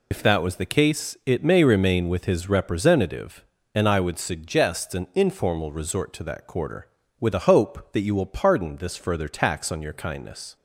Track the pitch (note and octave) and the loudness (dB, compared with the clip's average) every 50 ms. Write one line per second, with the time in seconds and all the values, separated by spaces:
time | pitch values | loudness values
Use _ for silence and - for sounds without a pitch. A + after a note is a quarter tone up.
0 | _ _ - - - A2+ G#2 F#2 E2 F#2 - - F#2+ - - D3 D3 D3+ D#3 - | _ _ -10 0 2 4 4 4 2 -2 -4 -4 -6 0 2 2 2 2 0 -2
1 | - - - _ _ C#3 B2 A#2+ - D3+ F#3 F3+ D#3+ C3 A2 F#2+ F#2+ F#2+ F#2 F2+ | -8 -10 -14 _ _ -2 -2 0 2 2 4 6 6 6 6 6 4 4 2 2
2 | F2 E2+ F2+ F2+ - - F#2 E2+ F2 G2 G2 F#2+ F#2 - F2 E2+ G2+ D#3+ F3+ C#3+ | 0 0 -2 -2 0 -2 -2 -2 0 0 0 0 2 0 -4 2 4 4 4 4
3 | F#2+ D2+ C2 A1+ G1+ - - - _ _ _ _ _ _ _ G#2+ G#2+ G#2+ G2+ G2 | 2 -2 -4 -10 -10 -12 -16 -20 _ _ _ _ _ _ _ 2 2 4 4 2
4 | F2+ F2 E2 - - - F2+ D#2+ D#2+ E2+ - D#3 C3+ F#2+ E2+ - - - - F2+ | 2 0 -4 -6 -8 -8 -8 -8 -8 -2 0 2 2 2 0 -6 -10 -6 -6 -6
5 | F2+ _ _ F#3 G3 F#3 - - - F2+ E2 D#2+ D#2+ D2+ D2 D#2+ D#2 D#2+ - G2 | -6 _ _ 0 0 0 0 -2 -2 -2 -2 -2 -6 -6 -6 -6 -6 -4 -4 -6
6 | - - - - E2+ D#2 C#2 - _ - - F2+ D#2 B1 - - - _ _ _ | -6 -6 -10 -12 -10 -10 -10 -10 _ -8 -6 -6 -6 -6 -8 -14 -16 _ _ _
7 | _ _ _ _ A#2 A2 F#2+ F#2 - - F#3+ C#3+ G#2+ - - - - _ - A2+ | _ _ _ _ -2 -2 -2 2 4 6 6 6 4 2 -4 -18 -20 _ -4 -2
8 | G2+ G#2 G#2 G2 F#2 - - - - G3 F#3 A#2+ F2 D#2 C#2+ C#2+ F2+ F2 - - | 0 0 0 0 -2 -4 -6 0 2 2 2 2 0 -6 -6 -8 -8 -10 -10 -8
9 | - F#2 F2 D#2 D#2 D2 - - - - D#2 - - - F2+ D#2 D2+ D2+ D2+ - | -4 -4 -4 -2 -4 -8 -2 -2 0 0 0 -4 -6 -8 -6 -6 -8 -10 -10 -8
10 | - F2 D2 C#2 A#1+ G#1 - - - - - _ | -8 -8 -8 -8 -10 -14 -16 -16 -18 -18 -18 _